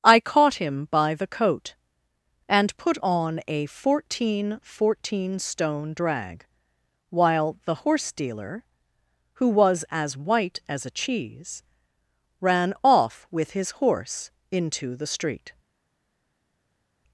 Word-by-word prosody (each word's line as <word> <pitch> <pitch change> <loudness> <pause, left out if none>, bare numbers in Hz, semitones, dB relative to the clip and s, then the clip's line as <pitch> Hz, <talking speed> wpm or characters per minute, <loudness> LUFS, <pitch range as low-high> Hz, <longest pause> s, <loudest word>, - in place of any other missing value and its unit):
I 225 0 +11
caught 295 +4 +5
him 145 -4 -4
by 155 -1 +3
the 190 +5 -5
coat - - -1 0.7
and 205 +1 +4
put 335 -3 -1
on 165 -4 0
a 150 -1 -3
fourteen 220 - -1
fourteen 205 -3 -2
stone 155 -4 -3
drag, 140 - -4 0.6
while 165 -3 +2
the 165 -2 -4
horse 305 -1 +1
dealer 110 - -8 0.7
(who 255 - +1
was 195 -7 +4
as 150 -4 -3
white 190 +4 0
as 140 -3 -6
a - - -10
cheese) 170 - -5 0.8
ran 180 0 +2
off 255 - +5
with 160 -3 -3
his 195 -2 -3
horse 270 - -1 0.2
into 155 -8 -3
the 150 +4 -7
street. - - -5
175 Hz, 115 wpm, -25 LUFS, 150-210 Hz, 0.8 s, I